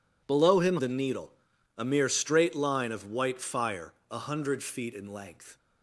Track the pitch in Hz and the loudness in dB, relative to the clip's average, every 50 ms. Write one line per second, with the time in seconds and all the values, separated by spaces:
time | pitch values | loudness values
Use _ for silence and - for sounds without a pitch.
0 | _ _ _ _ _ - 139 147 156 180 202 185 170 185 185 156 131 123 127 131 | _ _ _ _ _ 0 4 6 6 8 6 6 4 2 0 0 -2 -2 -2 -2
1 | 135 135 120 98 80 - _ _ _ _ _ _ _ _ _ - 117 127 139 143 | -2 -2 -4 -6 -8 -12 _ _ _ _ _ _ _ _ _ -6 -2 0 2 2
2 | 139 127 - - - - 151 160 170 170 - 143 143 143 139 135 123 117 113 101 | 2 2 2 -2 0 4 6 6 6 4 2 -2 0 0 0 0 -2 -2 -4 -8
3 | 98 101 107 123 131 131 127 127 - - - 127 120 113 101 87 80 76 _ _ | -8 -6 -2 0 0 0 -2 -4 -8 -6 -2 -2 -2 -2 -4 -6 -10 -14 _ _
4 | _ _ 110 117 120 139 147 156 147 139 139 117 - - - 143 120 120 104 101 | _ _ -10 -10 -6 -4 -4 -4 -2 -2 -2 -2 -4 -10 -8 -6 -6 -6 -8 -10
5 | 98 101 101 104 101 92 80 _ - - - _ _ _ _ _ | -12 -12 -12 -12 -12 -14 -18 _ -20 -20 -20 _ _ _ _ _